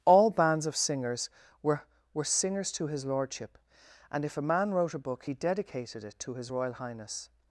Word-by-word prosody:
All 195 +5 +10
bands 160 -3 +4
of 155 - -2
singers 125 -6 +1 0.3
were 150 0 +1 0.3
were 150 - -2
singers 190 +5 +2
to 165 -4 -2
His 145 -2 -5
Lordship, 135 -1 -3 0.5
and 145 0 -2
if 150 - -5
a 150 - -2
man 175 +7 +2
wrote 170 -3 +2
a 145 -3 -8
book 125 -1 -5
he 140 -2 -5
dedicated 130 - -3
it 105 0 -13
to 130 - -6
His 125 0 -9
Royal 125 -1 -2
Highness. 115 - -8
145 Hz, 190 wpm, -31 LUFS, 125-170 Hz, 0.5 s, All